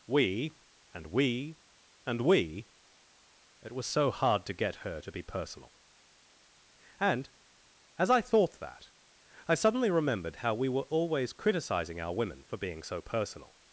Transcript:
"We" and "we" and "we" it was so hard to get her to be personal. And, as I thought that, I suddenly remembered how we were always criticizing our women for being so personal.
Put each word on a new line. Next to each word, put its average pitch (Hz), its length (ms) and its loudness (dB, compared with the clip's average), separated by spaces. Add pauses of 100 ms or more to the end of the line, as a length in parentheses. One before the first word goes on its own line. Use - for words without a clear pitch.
"We" 123 440 2 (440)
and 82 120 -10
"we" 131 520 0 (480)
and 120 140 -2
"we" 113 440 2 (960)
it - 100 -14
was 123 140 -6
so 147 240 2
hard 110 380 2
to 101 60 -6
get 98 240 -2
her 85 220 -8
to - 120 -12
be 82 100 -10
personal. - 580 -10 (1200)
And, 143 300 0 (720)
as 185 100 2
I 247 120 6
thought - 380 4
that, - 300 -14 (580)
I 170 60 4
suddenly 220 380 2
remembered 123 460 0
how 113 180 0
we 131 140 0
were 131 200 -2
always 160 460 0
criticizing 90 680 -2
our 85 160 -4
women 92 300 -4
for - 100 -8
being 90 260 -6
so 87 200 -6
personal. - 560 -6 (160)